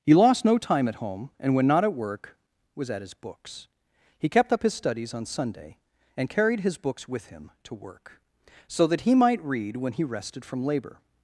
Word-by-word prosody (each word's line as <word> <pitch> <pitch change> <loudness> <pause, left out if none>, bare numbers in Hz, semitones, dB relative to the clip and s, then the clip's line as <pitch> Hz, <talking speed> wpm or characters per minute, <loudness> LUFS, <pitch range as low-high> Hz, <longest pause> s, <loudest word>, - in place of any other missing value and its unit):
He 150 - +8
lost 235 +9 +7
no 225 +1 +6
time 140 - +1
at 110 - -5
home, 110 +3 -10
and 135 0 +1
when 130 0 +4
not 150 +7 +5
at 215 - +2
work 105 - -9 0.4
was - - -7
at 100 - -6
his 95 - -14
books. - - -15 0.5
He 155 - -1
kept 240 +6 +4
up 230 -1 +1
his 220 -2 +2
studies 115 -5 -4
on 115 -1 -7
Sunday, 120 -4 -7 0.4
and 130 0 -3
carried 220 +1 +2
his 190 -5 -1
books 135 -4 -6
with 125 -7 -8
him 75 -2 -19
to - - -13
work, - - -19 0.5
so 170 - +3
that 170 +1 0
he 245 +3 +4
might 240 -4 +5
read 120 -6 -5
when 130 -1 -4
he 165 - -2
rested 120 -1 -8
from 130 -1 -6
labor." 145 -2 -4
135 Hz, 215 wpm, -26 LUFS, -, 0.5 s, He